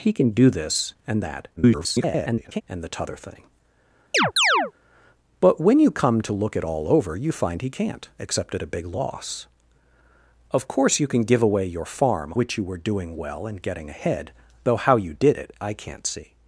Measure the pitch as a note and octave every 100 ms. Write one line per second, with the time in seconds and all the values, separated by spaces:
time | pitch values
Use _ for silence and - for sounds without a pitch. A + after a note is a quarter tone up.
0 | A3 G#3+ B2+ G#2 B2+ F2+ D#2 - - _
1 | - A2 F2 C#2 - - A#2+ A2+ - A#2+
2 | C3 C#3+ G2 A2+ - G#3 - F2+ D#2 -
3 | - - F#2+ F2 _ _ _ _ _ _
4 | _ - A#5 - - B4 G#4+ _ _ _
5 | _ _ _ _ F3+ - E3 C#4+ D4 -
6 | C3+ A2+ G#2+ G2+ G#2+ F#2 E2 D#2+ D#2 D3+
7 | F#2+ E2 D3+ - F2+ E2+ C3 C3 G#3 -
8 | - - G#2 - F2 F#2 E2 F2+ E2+ F#2+
9 | C3+ - - - - _ _ _ _ _
10 | _ _ _ _ _ C3 - - C4+ -
11 | C#3+ B2 A2 A#2+ A2+ G2+ F#2+ E2+ D#2+ -
12 | C3+ F#2 D2+ G2 B2 - F2+ F2+ G#2+ G2+
13 | E2+ D#2+ D2+ D2+ G#2+ G2 G2 E2+ D2+ C#2+
14 | F3 C#3 D2+ - _ _ - A#2 - B2
15 | F2+ D2+ C#3+ - - - G#2 G#2+ - C#2+
16 | - - D#2 _